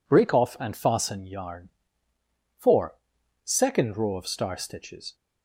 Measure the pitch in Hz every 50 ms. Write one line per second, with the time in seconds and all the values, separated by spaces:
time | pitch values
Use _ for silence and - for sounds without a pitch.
0 | _ _ 139 175 240 - - 123 120 - - - 135 110 104 - - 127 117 117
1 | - - 107 98 95 95 95 98 92 87 87 87 87 92 _ _ _ _ _ _
2 | _ _ _ _ _ _ _ _ _ _ _ _ - 254 214 113 87 78 - _
3 | _ _ _ _ _ _ _ _ _ - - - 254 254 262 - 139 110 95 110
4 | 110 104 95 90 87 - - - 117 95 90 - - - - 85 - - 90 -
5 | - - - _ _ _ _ _